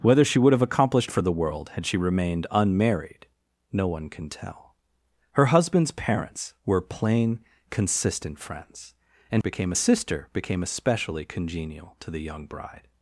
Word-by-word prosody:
Whether 130 +6 +7
she 135 - +3
would 135 +2 +7
have 125 -1 +4
accomplished 125 -1 +2
for - - -1
the 90 -1 +1
world 80 -2 -4
had 85 - -7
she 100 - 0
remained 90 -2 -1
unmarried, 105 -2 +1 0.4
no 95 -2 0
one 80 -3 -6
can 80 -1 -12
tell. - - -14 0.6
Her 140 0 +6
husband's 165 +1 +4
parents - - -4
were 95 -2 +2
"plain, 115 +5 0 0.3
consistent 75 -1 -1
friends," - - -14 0.4
and 110 -1 +2
became 95 -3 -3
sister 235 - +1
became 95 -3 -4
especially 80 -2 -2
congenial 80 -3 -9
to - - -14
the 80 -1 -7
young 75 -1 -11
bride. 65 - -14
95 Hz, 150 wpm, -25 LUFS, 80-120 Hz, 0.6 s, Whether